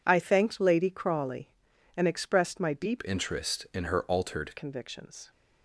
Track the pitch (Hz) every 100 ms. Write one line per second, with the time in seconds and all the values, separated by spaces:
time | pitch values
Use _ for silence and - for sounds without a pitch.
0 | - 180 - 196 220 - 190 170 185 185
1 | 190 160 135 127 - _ _ _ _ -
2 | 175 160 - 190 175 - 170 - 202 240
3 | - 92 - 80 - - - 95 85 90
4 | - 92 - - 76 - 147 131 - -
5 | - - - _ _ _